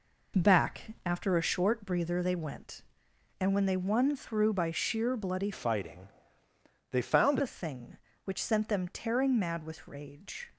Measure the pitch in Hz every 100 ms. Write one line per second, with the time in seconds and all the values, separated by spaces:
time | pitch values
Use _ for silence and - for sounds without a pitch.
0 | _ _ _ 185 185 180 127 - - -
1 | - 175 202 175 165 - 185 233 - 175
2 | 165 175 180 180 156 131 - - - _
3 | _ _ _ _ 208 196 196 185 185 220
4 | 269 285 - 214 214 190 165 160 - 220
5 | 233 247 190 185 202 - 120 110 87 80
6 | 95 - _ _ _ _ _ _ _ 127
7 | - 151 226 285 - - 165 127 143 -
8 | _ _ - 190 - 214 220 190 180 -
9 | 233 240 269 247 175 170 156 - - 143
10 | 143 143 135 - -